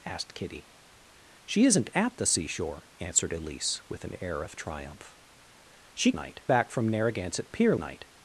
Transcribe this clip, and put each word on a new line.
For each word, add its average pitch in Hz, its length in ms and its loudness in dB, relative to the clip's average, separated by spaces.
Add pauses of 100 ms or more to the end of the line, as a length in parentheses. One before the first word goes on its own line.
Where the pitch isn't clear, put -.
asked 92 280 -8
Kitty. 80 340 -8 (760)
"She 220 200 6
isn't 185 280 6
at 220 240 2
the 104 80 -2
seashore," 76 640 -2 (120)
answered 87 340 0
Elise, 78 560 -4
with - 140 -8
an - 180 -8
air 85 200 -4
of 87 140 -8
triumph. 73 600 -10 (760)
"She - 200 4
night 69 320 -10
back 120 240 4
from 113 180 0
Narragansett 110 640 -2
Pier 226 260 4
night. 71 280 -8 (180)